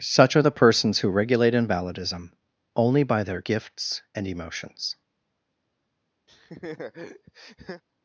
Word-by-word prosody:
Such 130 +1 +5
are 155 - +7
the 150 -1 +4
persons 115 -3 +4
who 105 - 0
regulate 115 +4 +2
invalidism 90 -5 -3 0.4
only 125 +5 +2
by 110 -5 -1
their 95 -3 -7
gifts 110 +4 -5
and 100 -3 -7
emotions. 85 -3 -9
110 Hz, 95 wpm, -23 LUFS, 95-120 Hz, 0.4 s, are